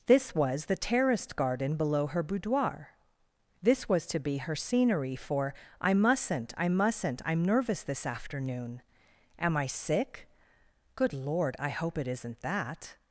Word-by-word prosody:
This 260 Hz, +1 st, +7 dB
was 145 Hz, -1 st, +1 dB
the 195 Hz, -, 0 dB
terraced 245 Hz, 0 st, +2 dB
garden 135 Hz, +3 st, 0 dB
below 150 Hz, -2 st, +1 dB
her 170 Hz, +3 st, -1 dB
boudoir; 210 Hz, -, -1 dB, 0.7 s
this 255 Hz, -1 st, +3 dB
was 175 Hz, -4 st, +3 dB
to 165 Hz, -, -1 dB
be 140 Hz, 0 st, -2 dB
her 155 Hz, +3 st, -4 dB
scenery 190 Hz, -, +2 dB
for 140 Hz, 0 st, -2 dB, 0.3 s
"I 185 Hz, +1 st, +4 dB
mustn't! 215 Hz, -, +3 dB
I 170 Hz, +1 st, 0 dB
mustn't! 195 Hz, -, +1 dB
I'm 165 Hz, +1 st, +1 dB
nervous 220 Hz, 0 st, +2 dB
this 140 Hz, -1 st, -5 dB
afternoon. 125 Hz, -1 st, -6 dB, 0.6 s
Am 170 Hz, -3 st, +1 dB
I 145 Hz, -, +1 dB
sick?... 155 Hz, -, -2 dB, 0.7 s
Good 260 Hz, -1 st, +1 dB
Lord, 145 Hz, +1 st, -1 dB
I 145 Hz, 0 st, -1 dB
hope 165 Hz, +2 st, -4 dB
it 140 Hz, -4 st, -2 dB
isn't 120 Hz, -2 st, -7 dB
that! -, -, -5 dB
155 Hz, 150 wpm, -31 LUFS, 135-205 Hz, 0.7 s, This